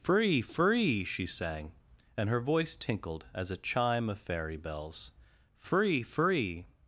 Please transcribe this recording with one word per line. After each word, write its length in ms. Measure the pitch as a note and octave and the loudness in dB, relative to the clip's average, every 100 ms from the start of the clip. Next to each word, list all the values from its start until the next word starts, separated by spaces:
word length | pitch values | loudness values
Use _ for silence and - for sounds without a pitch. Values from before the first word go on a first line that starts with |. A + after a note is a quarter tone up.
"Free, 380 | - G3 A3 C#3+ | 4 4 6 4
free!" 640 | - - F3+ A#3+ G3+ G#2+ | 0 2 4 4 4 2
she 220 | F2+ - | -2 -2
sang, 480 | F2+ - E2+ D#2 D2+ - _ - _ - | -2 -2 -2 -4 -8 -14 _ -20 _ -2
and 120 | G#2 | 0
her 120 | A#2+ | 0
voice 340 | B2 D#3+ D#3+ | 2 0 0
tinkled 520 | - - G#2 F2 D#2+ - | -4 -4 -4 -4 -8 -8
as 180 | G2 F#2 | -6 -6
a 60 | F#2 | -4
chime 520 | - B2+ A#2+ A#2+ A2+ | -2 0 2 2 0
of 100 | G2+ | -4
fairy 380 | - E2+ D#2+ D#2 | -4 -4 -4 -6
bells. 540 | D#2+ D#2 D#2 - - - - _ _ | -6 -8 -8 -10 -14 -18 -20 _ _
"Free, 460 | _ - F3 G#3+ C#3 | _ -2 0 2 0
free!" 680 | A#2 - F3 F3 G2 E2+ F#2 _ | -2 0 2 2 0 -6 -12 _